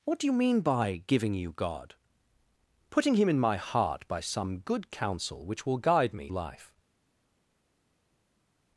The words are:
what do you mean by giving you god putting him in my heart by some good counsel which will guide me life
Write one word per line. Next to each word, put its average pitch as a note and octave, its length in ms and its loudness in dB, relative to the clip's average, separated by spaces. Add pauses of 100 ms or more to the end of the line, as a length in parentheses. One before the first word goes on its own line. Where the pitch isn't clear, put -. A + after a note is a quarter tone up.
what D#4+ 160 -2
do D4 80 0
you C4+ 60 2
mean B3 280 4
by A2+ 460 0
giving A2 280 2
you F2 180 -4
god D#2+ 420 -6 (960)
putting D4 240 2
him G3+ 140 6
in D3 100 4
my A2+ 180 2
heart F#2 520 -2
by F2 120 -4
some F#2+ 380 -4
good A3 320 -4
counsel E2+ 540 -6
which G#2 220 -6
will C3 100 0
guide C#3 360 2
me D2 160 -12
life F2 440 -8 (2000)